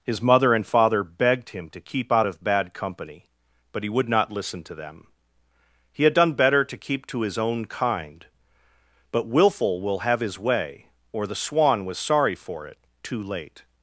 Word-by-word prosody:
His 115 -4 -4
mother 125 0 +6
and 110 -3 +1
father 110 -3 +3
begged 125 +8 0
him 90 -6 -11
to - - -15
keep 130 -3 -6
out 115 -3 +4
of 95 -5 -6
bad 100 -3 0
company, 95 -2 -10 0.5
but - - -6
he 105 - -4
would 120 +2 -1
not 110 -2 +2
listen 95 -4 -7
to - - -13
them. - - -15 0.8
He 150 - -1
had 155 - +7
done 170 -1 +5
better 140 +1 +5
to 140 - -11
keep 135 -1 -5
to 125 -6 -4
his 105 -4 -4
own 115 0 -2
kind, 85 -10 -4 0.9
but 115 0 -2
wilful 140 - +3
will 100 -1 -3
have 120 0 0
his 100 -5 -5
way, 120 +3 -3 0.2
or 105 -1 -4
the 105 - -8
Swan 135 - +2
was 95 -1 -7
sorry 150 -2 +2
for - - -11
it - - -18 0.3
too 115 - -6
late. 95 -7 -10
115 Hz, 190 wpm, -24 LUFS, 100-130 Hz, 0.9 s, had